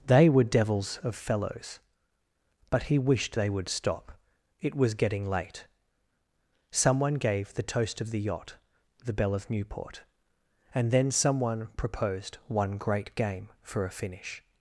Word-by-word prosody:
They 155 +6 +10
were 135 -4 +8
devils 110 -4 +1
of 120 -5 -3
fellows 105 -1 -4 0.9
but - - +2
he 145 -2 +3
wished 135 -5 +2
they 105 -3 0
would 95 -3 -3
stop: - - -3 0.4
it 150 - -3
was 130 -5 +3
getting 100 -2 0
late. 95 -3 -5 1.0
Someone 140 +3 +4
gave 100 -6 -1
the - - -4
toast 115 +3 -1
of 115 0 -5
the 110 -2 -2
yacht 105 0 -6 0.5
The 120 - -3
Belle 100 -1 0
of 100 +3 -6
Newport 105 -2 -6 0.7
and 120 -3 +1
then 130 +1 +5
someone 120 -5 +2
proposed 100 -5 -4
one 100 -2 -1
great 105 -1 -3
game 105 -3 -3
for 100 -4 -3
a - - -10
finish. 95 -2 -9
110 Hz, 150 wpm, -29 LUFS, 100-125 Hz, 1.0 s, They